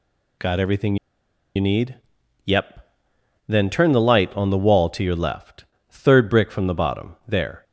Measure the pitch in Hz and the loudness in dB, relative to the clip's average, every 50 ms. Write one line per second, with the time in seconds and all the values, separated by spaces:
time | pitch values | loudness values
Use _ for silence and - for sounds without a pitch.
0 | _ _ _ _ _ _ _ _ - 92 90 92 98 95 101 98 - 104 101 101 | _ _ _ _ _ _ _ _ -6 -4 -2 -2 -2 -2 -2 -4 -2 -4 -4 -4
1 | _ _ _ _ _ _ _ _ _ _ _ 101 98 98 101 110 123 123 127 _ | _ _ _ _ _ _ _ _ _ _ _ -4 -2 0 0 -2 -2 -6 -10 _
2 | _ _ _ _ _ _ _ _ _ - 95 98 - - _ - _ _ _ _ | _ _ _ _ _ _ _ _ _ -2 -2 -2 -2 -4 _ -20 _ _ _ _
3 | _ _ _ _ _ _ _ _ _ - 110 107 101 95 - - 170 165 139 120 | _ _ _ _ _ _ _ _ _ -2 0 0 0 0 0 0 2 2 4 2
4 | 113 120 120 107 92 - - 98 101 98 98 95 95 107 104 95 85 85 - - | 2 4 2 2 0 -2 -4 -4 -2 -2 -2 0 2 4 4 4 2 0 -4 -4
5 | 101 90 87 85 85 71 55 - - _ _ - _ _ _ _ _ _ _ - | -4 -4 -2 -2 -4 -6 -6 -10 -16 _ _ -20 _ _ _ _ _ _ _ -2
6 | _ 143 135 131 117 95 117 113 101 - - - 95 92 87 85 85 69 58 - | _ 4 6 6 4 4 2 0 0 0 -4 -4 -4 -4 -2 -2 -4 -4 -6 -8
7 | - - 85 _ _ - 101 95 73 52 - - _ _ | -14 -20 -20 _ _ -6 -4 -4 -4 -6 -10 -18 _ _